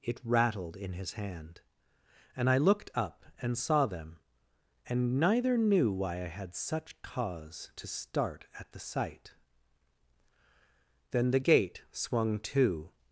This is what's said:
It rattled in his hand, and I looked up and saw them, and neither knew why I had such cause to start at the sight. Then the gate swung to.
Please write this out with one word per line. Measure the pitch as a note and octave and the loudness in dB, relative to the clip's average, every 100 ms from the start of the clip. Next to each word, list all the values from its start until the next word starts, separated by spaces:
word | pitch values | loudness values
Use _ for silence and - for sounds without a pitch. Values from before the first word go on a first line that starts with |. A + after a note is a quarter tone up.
It | - G#2+ | -6 -6
rattled | A#2 A#2 A#2 G#2+ E2+ | 2 4 4 0 -6
in | F#2 F#2+ | -6 -6
his | F2+ F#2 | -4 -6
hand, | - G2+ F2 D#2+ E2 _ _ _ _ _ - _ | -6 -6 -6 -10 -16 _ _ _ _ _ -20 _
and | - B2+ | -2 2
I | C3 | 4
looked | D#3+ G#3 - | 4 2 0
up | - F#2+ - - - | -4 -4 -6 -20 -6
and | B2 A#2+ | -4 -4
saw | - D3+ | 0 2
them, | B2+ F2 D#2+ E2+ _ _ _ _ _ _ | 2 -2 -10 -14 _ _ _ _ _ _
and | - B2 B2 B2+ | -4 0 2 4
neither | E3+ A#3 B3 A#3+ | 4 4 2 2
knew | A3 G3 A#2 | 4 4 4
why | F#2+ F#2+ F2 | 2 -2 -2
I | F2+ | -4
had | E2+ F#2 | -6 -8
such | - - D#3 - - | -8 -4 -4 -6 -18
cause | - C3+ G#2+ E2+ D#2 - - | -8 -4 -2 -4 -10 -14 -14
to | - - | -14 -10
start | - - D3+ A2 C#2+ - - | -10 -4 -2 -2 -4 -16 -18
at | - | -16
the | F#2+ | -14
sight. | - C3+ F#2 - - _ _ _ _ _ _ _ _ _ _ _ _ _ _ _ _ _ _ | -6 -4 -4 -6 -20 _ _ _ _ _ _ _ _ _ _ _ _ _ _ _ _ _ _
Then | B2+ B2 | 0 2
the | C3+ | 2
gate | C3+ D3 F#2+ - - | 6 6 4 -8 -16
swung | - - A#2+ A2+ G#2+ | -10 -2 0 2 0
to. | - C#3 A#2+ D#2+ D#2+ _ _ | 0 4 4 2 -6 _ _